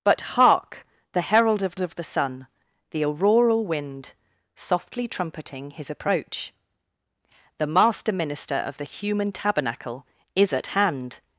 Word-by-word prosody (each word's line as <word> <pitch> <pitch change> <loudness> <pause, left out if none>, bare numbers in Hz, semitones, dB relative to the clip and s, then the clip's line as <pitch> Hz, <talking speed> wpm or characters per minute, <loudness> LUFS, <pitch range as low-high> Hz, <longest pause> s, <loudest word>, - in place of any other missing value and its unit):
But - - +4
hark - - +4 0.3
the 180 - +2
herald 220 +2 +4
of 190 -1 -3
of 180 -2 -4
the 170 - -6
sun, 130 -3 -2 0.4
the 155 -1 -1
auroral 220 +9 +3
wind, 145 -5 -6 0.4
softly 240 +7 -2
trumpeting 155 -7 -7
his 150 -2 -11
approach! - - -3 1.0
The 155 - -1
master 215 +6 +4
minister 150 -5 -2
of 140 - -4
the 145 - -6
human 205 +6 -3
tabernacle 130 - -3 0.3
is 200 0 +5
at - - -1
hand! 145 -11 0
170 Hz, 130 wpm, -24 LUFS, 145-205 Hz, 1.0 s, is